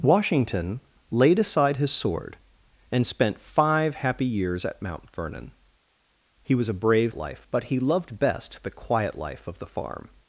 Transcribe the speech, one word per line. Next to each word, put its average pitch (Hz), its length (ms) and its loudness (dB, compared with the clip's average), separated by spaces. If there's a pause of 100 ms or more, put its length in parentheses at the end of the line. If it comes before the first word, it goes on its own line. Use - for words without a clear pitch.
Washington 127 800 2 (300)
laid 135 260 6
aside 143 400 2
his 139 140 0
sword - 460 -4 (540)
and 123 140 2
spent - 340 0
five 156 560 0
happy 131 300 -2
years 92 400 -2
at - 160 -6
Mount 87 320 -10
Vernon. 78 380 -8 (920)
He - 140 0
was 120 120 0
a 110 60 -4
brave 110 400 2
life, 73 380 -10
but 120 120 -2
he 131 140 -2
loved 135 400 -2
best - 460 -2
the - 80 -8
quiet 110 420 -2
life 71 320 -10
of 104 140 -12
the - 80 -12
farm. - 420 -10 (180)